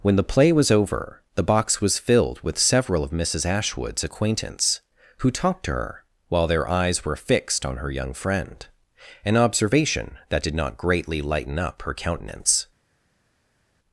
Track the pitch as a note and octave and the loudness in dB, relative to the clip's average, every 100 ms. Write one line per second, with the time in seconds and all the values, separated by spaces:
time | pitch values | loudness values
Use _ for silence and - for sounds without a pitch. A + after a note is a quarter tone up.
0 | G2+ G2 F#2+ - D#3 D#3 C#3 G#2+ G2+ - | 4 2 2 4 6 6 4 4 2 -4
1 | - - _ - F2 A2 - - G2+ - | -8 -16 _ -4 2 2 2 0 0 0
2 | - A#2+ C#2 - E2+ - - B2+ B2+ E2+ | 4 4 4 -2 -6 0 2 2 2 -2
3 | C#2+ E2 E2 D#2+ F2 G2+ - - B1 - | 0 -2 -2 -2 -2 -2 -4 -6 -6 -6
4 | - - G#2+ A2 - - - - _ _ | -8 -2 -2 -2 -6 -2 -2 -2 _ _
5 | _ _ C3 - F3+ F#3 - B1+ G#1 - | _ _ -2 2 -2 -2 -4 -4 -4 -10
6 | _ _ _ E2+ E2 E2 - F2+ F2+ F2 | _ _ _ 0 2 2 2 0 0 -2
7 | D#2 C#2+ - B2 - - C2+ C2 C#2+ C2 | -4 -8 0 0 0 -4 -4 -6 -6 -6
8 | C2 C2 F#2+ G2 C2+ - - _ _ _ | -6 -6 -4 -4 -4 -14 -20 _ _ _
9 | - - G2+ A2+ A#2+ - G#2+ D3 D#3 - | -20 -8 0 4 4 2 2 4 2 -4
10 | A1 - _ D2+ D2+ D#2 C#2 - F2 F2+ | -6 -14 _ -2 -2 -2 -4 -2 0 0
11 | D#2+ D#2 C#2+ D2+ C2+ D2+ E2+ - C#2+ - | 0 -4 -2 -4 -2 -4 -6 -6 -10 -6
12 | E2+ E2+ G#1 - - - - _ _ _ | -4 -4 -8 -4 0 0 -2 _ _ _
13 | _ _ _ _ _ _ _ _ _ | _ _ _ _ _ _ _ _ _